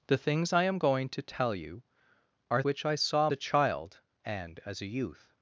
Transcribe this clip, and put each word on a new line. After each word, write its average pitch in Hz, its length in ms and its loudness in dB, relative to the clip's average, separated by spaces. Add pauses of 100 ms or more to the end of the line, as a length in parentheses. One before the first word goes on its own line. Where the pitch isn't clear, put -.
The 139 100 4
things 156 340 0
I 175 120 4
am 190 140 0
going 131 320 2
to - 120 -8
tell 123 340 -2
you 85 280 -10 (680)
are 123 140 2
which 143 200 -2
I 151 120 0
saw 151 340 2
a 143 60 2
child 101 640 0 (240)
and 90 420 -8
as 101 160 -8
a 101 40 -6
youth. 104 560 -6